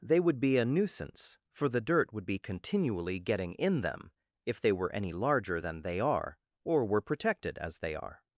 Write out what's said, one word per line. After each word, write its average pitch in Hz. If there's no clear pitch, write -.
They 156
would 165
be 131
a 117
nuisance, 147
for 147
the 120
dirt 156
would 107
be 98
continually 95
getting 90
in 175
them -
if 120
they 110
were 92
any 98
larger 95
than 82
they 87
are 117
or 151
were 101
protected -
as 82
they 78
are. -